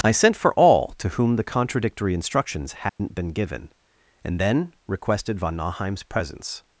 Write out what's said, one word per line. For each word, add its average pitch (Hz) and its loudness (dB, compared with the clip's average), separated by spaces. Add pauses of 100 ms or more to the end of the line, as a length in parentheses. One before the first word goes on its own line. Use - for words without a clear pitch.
I 247 4
sent 220 4
for - 2
all 143 6
to - -4
whom 120 2
the 110 0
contradictory 113 -2
instructions 85 -2
hadn't - -6
been 87 -4
given, 76 -4 (520)
and 87 -2
then 135 2 (140)
requested 104 -2
von 82 -2
Nauheim's 87 -4
presence. - -6 (160)